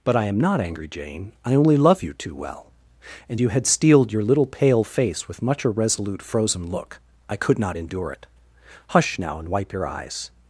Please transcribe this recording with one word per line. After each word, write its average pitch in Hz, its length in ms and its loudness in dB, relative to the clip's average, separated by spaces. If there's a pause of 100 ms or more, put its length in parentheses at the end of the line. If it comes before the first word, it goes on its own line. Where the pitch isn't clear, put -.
"But 123 120 0
I 113 100 2
am 101 140 0
not 180 200 2
angry, 80 280 -6
Jane: 76 440 -12 (140)
I 123 80 2
only 147 240 6
love 160 240 6
you 73 120 -8
too - 220 -12
well; 71 360 -14 (580)
and 117 120 -2
you 120 100 4
had 123 160 0
steeled 143 460 6
your 107 120 0
little 135 220 4
pale 127 380 4
face - 440 -2
with - 140 -10
much 131 240 -2
a 123 40 4
resolute, 104 520 -2
frozen 104 440 -2
look, - 340 -10 (280)
I 104 80 -6
could 127 240 0
not 90 180 -2
endure 82 360 -8
it. - 160 -14 (640)
Hush, - 300 0
now, 80 220 -6
and 82 80 -12
wipe 98 240 -4
your 92 160 -4
eyes." - 420 -12 (200)